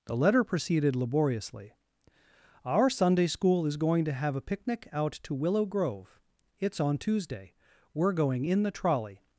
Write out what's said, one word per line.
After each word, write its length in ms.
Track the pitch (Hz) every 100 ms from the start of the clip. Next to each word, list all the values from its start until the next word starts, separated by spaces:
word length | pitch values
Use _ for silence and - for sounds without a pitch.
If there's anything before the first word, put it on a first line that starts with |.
The 100 | -
letter 280 | 120 165 247
proceeded 520 | 214 170 - 160 143
laboriously: 760 | 127 123 147 147 117 - 107 101 _ _ _ _ _ _ _ _ _
"Our 240 | 123 156 262
Sunday 380 | - 180 180 175
school 380 | - 185 180
is 120 | 156 147
going 260 | 160 170
to 80 | 156
have 220 | 131 147
a 60 | 135
picnic 460 | - 202 - 233 -
out 220 | 151 151 -
to 100 | -
Willow 320 | 139 160 214
Grove. 540 | 208 196 160 101 95 _ _ _ _ _
It's 200 | 190 -
on 180 | 147 147
Tuesday. 560 | - 214 170 107 95 _ _ _ _
We're 200 | 147 185
going 320 | 175 143 127
in 180 | 151 190
the 80 | 208
trolley. 520 | - 180 139 107 98 _